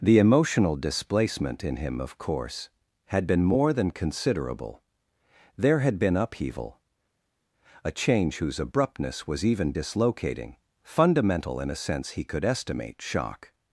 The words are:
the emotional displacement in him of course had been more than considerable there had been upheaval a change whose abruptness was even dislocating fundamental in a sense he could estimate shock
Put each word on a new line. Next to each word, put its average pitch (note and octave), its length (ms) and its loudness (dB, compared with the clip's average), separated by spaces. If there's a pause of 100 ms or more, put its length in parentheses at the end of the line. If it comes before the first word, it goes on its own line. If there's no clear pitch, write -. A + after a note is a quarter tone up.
the A2 140 8
emotional G#2+ 600 6
displacement D2 840 -2
in C#2 120 -2
him B1+ 260 -6
of C2 160 -10
course - 520 -6 (380)
had F#2+ 200 -2
been F2+ 180 4
more C3 260 4
than A2 200 0
considerable C2 880 -4 (760)
there C#3+ 260 2
had B2 180 0
been F#2 180 4
upheaval C2 640 -6 (1040)
a E2 80 -2
change G2 460 2
whose D2 240 -4
abruptness D2 680 -4
was D2+ 160 -2
even F#2+ 300 0
dislocating D2+ 840 -4 (260)
fundamental G2+ 760 2
in C#2 80 -2
a D2+ 80 -6
sense C#2 320 -4
he - 160 -6
could D2+ 180 -4
estimate B1 580 -4
shock - 520 -6 (200)